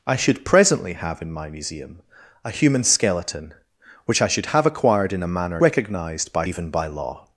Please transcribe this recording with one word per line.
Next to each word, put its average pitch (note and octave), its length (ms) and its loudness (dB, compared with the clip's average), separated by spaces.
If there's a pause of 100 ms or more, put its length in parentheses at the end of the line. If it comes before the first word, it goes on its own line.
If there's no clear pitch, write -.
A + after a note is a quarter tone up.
I C3+ 80 2
should - 300 0
presently E3+ 480 4
have E2 280 -6
in E2 100 -8
my D#2 180 -8
museum D2+ 520 -12 (420)
a A#2 60 -8
human C3+ 340 2
skeleton E2+ 680 0 (520)
which - 160 0
I A2 60 4
should G2+ 200 -2
have D3+ 180 2
acquired G#2 480 2
in F#2 80 -2
a F2 60 -4
manner F2 340 -2
recognized G2+ 720 0
by E2+ 140 0
even E2+ 280 -6
by D#2+ 160 -2
law. D2 400 -8 (100)